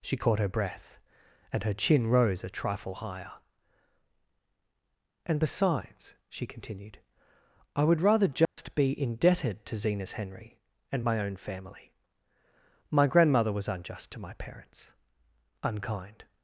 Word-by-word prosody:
She 135 Hz, -, -2 dB
caught 115 Hz, -3 st, +2 dB
her 105 Hz, -, +2 dB
breath, 95 Hz, -, -5 dB, 0.5 s
and -, -, -2 dB
her 105 Hz, -1 st, 0 dB
chin 115 Hz, +4 st, +4 dB
rose 115 Hz, -6 st, +3 dB
a -, -, -6 dB
trifle 95 Hz, 0 st, -4 dB
higher. 95 Hz, -4 st, -9 dB, 1.9 s
"And 155 Hz, -2 st, 0 dB
besides," 165 Hz, 0 st, -1 dB
she -, -, -6 dB
continued, 100 Hz, 0 st, -12 dB, 0.8 s
"I 145 Hz, -, +2 dB
would 165 Hz, +1 st, +4 dB
rather 205 Hz, +1 st, +5 dB
just 165 Hz, +2 st, 0 dB
be 140 Hz, -1 st, +2 dB
indebted 125 Hz, -, +2 dB
to -, -, -5 dB
Zenas 105 Hz, -3 st, -1 dB
Henry 95 Hz, -3 st, -10 dB, 0.3 s
and 125 Hz, -3 st, -2 dB
my 115 Hz, -2 st, +1 dB
own 100 Hz, -1 st, -4 dB
family. 95 Hz, 0 st, -11 dB, 1.0 s
My 145 Hz, -1 st, +5 dB
grandmother 140 Hz, -9 st, +5 dB
was 100 Hz, 0 st, -3 dB
unjust 90 Hz, -1 st, -5 dB
to -, -, -9 dB
my -, -, -11 dB
parents, -, -, -12 dB, 0.7 s
unkind. 105 Hz, -1 st, -5 dB
110 Hz, 130 wpm, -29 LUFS, 100-145 Hz, 1.9 s, rather